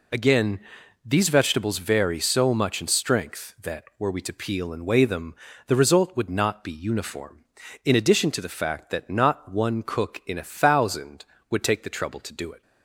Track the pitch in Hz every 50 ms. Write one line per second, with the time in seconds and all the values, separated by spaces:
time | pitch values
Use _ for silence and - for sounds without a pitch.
0 | _ _ - 120 110 135 135 123 107 104 101 98 - - - - - _ _ _
1 | _ 110 135 151 196 - 147 143 131 - - 127 101 107 98 92 90 98 110 110
2 | 101 87 85 80 - - - 127 127 131 120 110 107 92 - - - - - -
3 | - - 131 110 78 73 - - - - _ - - 90 80 76 _ - _ _
4 | 104 98 92 92 - - 90 - - - 101 92 90 85 82 82 82 90 110 127
5 | 131 113 95 82 82 80 - _ - - - - _ - 135 123 139 127 170 180
6 | 185 180 - 123 117 90 92 101 104 107 104 - _ - 80 78 85 107 113 107
7 | 98 - - 71 69 - - - _ _ _ - - - - - _ 143 127 117
8 | 113 160 208 - - 160 - - 90 87 - - - 78 78 78 - _ - 85
9 | _ - 95 110 127 143 147 - - - 95 104 110 117 113 113 110 - - 120
10 | 104 - - - _ - - - - - - - - 147 147 143 120 101 85 76
11 | 69 73 73 71 - _ _ _ _ _ 113 104 - - 107 - - - - -
12 | - 73 - 69 - - - - 85 80 - - _ _ _ _